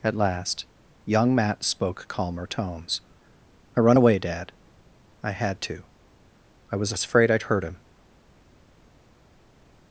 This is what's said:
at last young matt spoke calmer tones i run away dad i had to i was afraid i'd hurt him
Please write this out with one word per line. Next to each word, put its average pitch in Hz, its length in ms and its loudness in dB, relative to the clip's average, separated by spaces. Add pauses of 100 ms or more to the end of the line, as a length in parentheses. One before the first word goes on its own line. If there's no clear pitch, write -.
at 110 120 -2
last 92 500 -2 (400)
young 113 300 2
matt 107 280 0
spoke - 460 -4
calmer 87 380 -6
tones 87 540 -8 (760)
i 127 40 4
run 117 160 8
away 120 240 6
dad 85 340 -8 (680)
i 107 80 -4
had 98 320 -4
to - 220 -10 (880)
i 104 60 -2
was 101 160 -2
afraid 117 380 2
i'd 113 120 2
hurt 98 220 -2
him 82 140 -12 (2250)